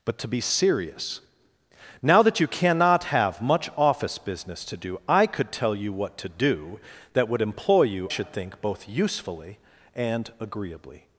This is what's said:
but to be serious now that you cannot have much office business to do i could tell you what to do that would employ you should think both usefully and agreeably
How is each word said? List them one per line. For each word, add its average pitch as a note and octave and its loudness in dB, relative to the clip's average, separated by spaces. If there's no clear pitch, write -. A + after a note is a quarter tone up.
but A2+ -2
to - -6
be A#2 -2
serious - -2
now F3 8
that G#3+ 4
you D#3+ 4
cannot F3 4
have G#2 0
much D3 0
office D3 2
business F2+ -10
to - -10
do F#2 -8
i F#3+ 4
could - -4
tell G#2+ -2
you G2+ -6
what F#2+ -6
to F#2+ -10
do F2 -2
that B2 0
would A#2 -2
employ D#3+ 2
you F#2+ -2
should - -8
think F#2 -10
both G2+ -6
usefully G2 -6
and A#2 -4
agreeably E2+ -10